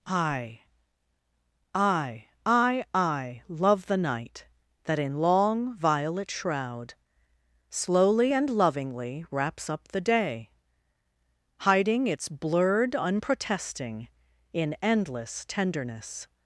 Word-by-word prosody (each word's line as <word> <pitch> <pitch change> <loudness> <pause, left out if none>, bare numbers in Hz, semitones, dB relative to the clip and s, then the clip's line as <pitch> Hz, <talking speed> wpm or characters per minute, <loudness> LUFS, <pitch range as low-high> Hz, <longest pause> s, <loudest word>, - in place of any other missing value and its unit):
I 145 -11 -2 1.1
I 160 - +1 0.2
I 240 +2 +4
I 140 -10 0
love 190 +3 +2
the 200 -1 +1
night 125 -10 -4 0.4
that 155 -2 0
in 140 +1 -3
long 210 +8 +3
violet 160 +2 0
shroud 125 -8 -5 0.8
Slowly 205 +9 +4
and 280 +1 +2
lovingly 140 - 0
wraps 140 +4 -3
up 155 0 -7
the 195 - -3
day, 190 - 0 1.1
Hiding 215 +6 +4
its - - -3
blurred 180 - +2
unprotesting 185 - -3 0.4
In 155 -2 -2
endless 190 - -1
tenderness. 145 - -4
175 Hz, 95 wpm, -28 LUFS, 140-205 Hz, 1.1 s, I